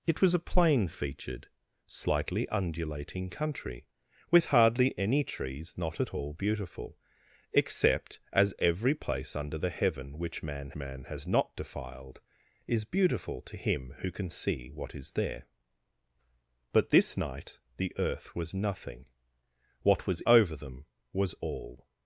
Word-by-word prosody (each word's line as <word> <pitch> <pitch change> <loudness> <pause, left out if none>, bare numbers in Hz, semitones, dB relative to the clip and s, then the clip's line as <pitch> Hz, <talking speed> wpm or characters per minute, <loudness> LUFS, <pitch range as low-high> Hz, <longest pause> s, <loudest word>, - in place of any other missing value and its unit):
It 165 - +1
was 185 -2 +6
a 175 - +4
plain 160 - +3
featured, 70 -5 -6 0.4
slightly 90 +10 0
undulating 85 -2 -3
country, 135 - -5 0.4
with 175 -1 +7
hardly 120 +1 +5
any 125 +9 +2
trees 70 - -6
not 80 -2 -4
at - - -1
all 70 +1 -4
beautiful, 100 +1 -4 0.6
except - - +4
as 100 0 +4
every 105 - +2
place - - -3
under 75 +1 -4
the 90 +3 -1
heaven 75 -7 -2
which 85 0 -4
man 70 -2 -6
man 65 -3 -7
has - - -7
not - - +2
defiled 65 +1 -9 0.5
is 115 -2 0
beautiful 180 - 0
to - - -10
him 65 -1 -2
who 95 - -3
can 90 +1 -5
see 75 -7 -1
what 70 -2 -8
is 70 -3 -6
there. - - -3 1.3
But - - +4
this - - +8
night - - -5 0.2
the 95 -1 -3
earth - - -2
was 85 +1 -3
nothing: 100 -8 -4 0.7
what - - +3
was 90 -2 0
over 110 -10 +7
them 65 0 -11 0.3
was 95 -2 0
all. 65 +3 -7
85 Hz, 140 wpm, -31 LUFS, 70-105 Hz, 1.3 s, this